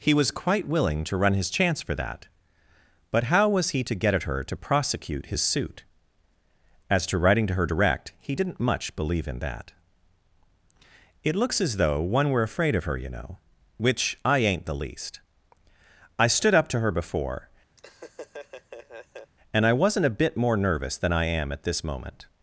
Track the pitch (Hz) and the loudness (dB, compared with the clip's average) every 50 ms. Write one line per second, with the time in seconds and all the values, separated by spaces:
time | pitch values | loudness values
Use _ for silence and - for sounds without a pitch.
0 | - 156 147 147 143 131 - - - 180 196 - - 143 151 165 123 82 76 76 | 4 4 4 4 4 2 -2 -2 -2 0 0 0 0 -2 0 2 2 2 0 -2
1 | 80 - 101 90 98 101 107 98 92 - - - 185 175 156 - - - 76 69 | -2 -2 0 2 2 2 2 2 0 -2 0 0 0 0 0 -4 -4 -6 -6 -4
2 | 65 55 - - - _ _ _ _ _ _ _ _ _ _ _ _ _ _ _ | -4 -8 -8 -12 -16 _ _ _ _ _ _ _ _ _ _ _ _ _ _ _
3 | _ _ - 117 117 113 165 190 214 208 208 190 170 - - 131 127 - 113 90 | _ _ -2 -2 0 2 2 4 4 4 2 0 0 0 -2 -4 -2 -2 -4 0
4 | 101 104 95 90 - 78 67 67 67 - - - - - 139 147 139 - - - | 2 2 2 2 0 -2 -4 -4 -4 -6 -8 -10 -2 0 0 0 0 -2 -6 -6
5 | - - 78 67 - - - - - - - 151 104 - - - - _ _ _ | -6 -6 -6 -6 -6 -6 -4 -2 -2 -2 -2 -2 -4 -4 -8 -16 -20 _ _ _
6 | _ _ _ _ _ _ _ _ _ _ _ _ _ _ _ _ _ _ 101 92 | _ _ _ _ _ _ _ _ _ _ _ _ _ _ _ _ _ _ 0 0
7 | - - - 87 82 92 104 113 110 98 92 92 87 78 85 80 101 85 65 - | 2 0 0 4 6 6 6 6 2 0 0 0 0 0 2 2 2 2 2 0
8 | _ - _ _ _ - 139 147 190 185 - - 123 120 90 - - - _ - | _ -18 _ _ _ -6 -2 -2 -2 -4 -2 -2 0 0 0 -2 -4 -8 _ -4
9 | 80 76 87 82 71 73 64 64 - 69 57 57 - - _ _ _ _ _ _ | -2 0 0 -2 -2 -4 -6 -6 -6 -6 -8 -8 -12 -16 _ _ _ _ _ _
10 | _ _ _ _ _ _ _ _ _ _ _ _ _ _ _ _ - - - - | _ _ _ _ _ _ _ _ _ _ _ _ _ _ _ _ -20 -20 -20 -20
11 | - _ _ _ - 151 156 190 240 247 - - 202 143 113 95 87 76 71 73 | -20 _ _ _ -4 -2 0 0 0 0 0 -2 -2 -2 2 2 2 2 2 0
12 | 80 92 107 135 143 147 135 120 113 110 - - 170 151 120 90 - 85 69 64 | 0 0 2 2 2 2 2 0 0 0 -2 -2 0 0 0 0 0 -2 -4 -4
13 | 65 65 62 58 58 - 90 - _ _ _ _ _ _ _ - 107 127 123 - | -6 -8 -10 -10 -12 -14 -16 -18 _ _ _ _ _ _ _ 0 0 0 2 0
14 | - - - - _ 123 143 139 113 104 92 80 - 80 73 71 73 - - - | -4 -6 -6 -4 _ 2 2 4 4 2 0 0 -4 -6 -4 -4 -6 -6 -8 -12
15 | - - - - _ _ _ _ _ _ _ _ _ _ _ _ _ _ - - | -14 -14 -16 -18 _ _ _ _ _ _ _ _ _ _ _ _ _ _ -20 -20
16 | - - _ - 113 120 - - - 220 185 - 127 - - 117 113 107 82 85 | -20 -14 _ 2 2 2 2 2 2 6 6 4 4 4 -2 0 0 0 0 0
17 | 85 - - 82 69 65 64 - - _ _ _ _ _ _ _ - - _ _ | -4 -2 -4 -4 -2 -4 -6 -8 -12 _ _ _ _ _ _ _ -20 -20 _ _
18 | 170 156 _ - 151 _ _ 147 143 _ - 127 _ _ 127 117 117 _ 123 113 | -20 -20 _ -16 -16 _ _ -16 -16 _ -18 -20 _ _ -18 -18 -18 _ -18 -18
19 | 123 _ _ 120 110 _ _ _ _ _ - 110 110 113 120 131 175 208 - - | -18 _ _ -18 -18 _ _ _ _ _ 0 2 4 4 4 4 2 2 2 2
20 | 170 135 107 - 156 - - - 120 120 113 101 98 95 82 71 67 67 - - | 0 0 2 2 0 0 2 0 0 2 2 2 2 2 2 0 -2 -6 -4 -2
21 | - 87 85 82 82 82 85 80 73 69 71 - _ 87 85 - - 78 71 64 | 0 0 2 2 2 0 0 0 -2 -2 -6 -4 _ -4 -4 -2 -4 -6 -6 -6
22 | - 69 - - - _ _ _ | -10 -12 -14 -16 -20 _ _ _